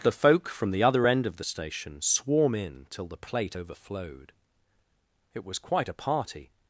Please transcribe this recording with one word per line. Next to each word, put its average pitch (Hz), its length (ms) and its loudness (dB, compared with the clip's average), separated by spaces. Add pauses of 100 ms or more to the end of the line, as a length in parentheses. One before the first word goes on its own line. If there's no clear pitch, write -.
The 120 80 6
folk 156 380 4
from 104 220 -4
the 95 100 0
other 123 260 6
end 123 200 4
of 87 100 -4
the - 80 -10
station 76 600 -8
swarm 143 520 2
in 78 340 -6
till 90 200 -10
the 82 80 -10
plate 107 420 -4
overflowed. 85 760 -10 (1000)
It 113 120 -10
was 95 120 -8
quite 165 300 -2
a 85 60 -8
party. 131 580 -4 (180)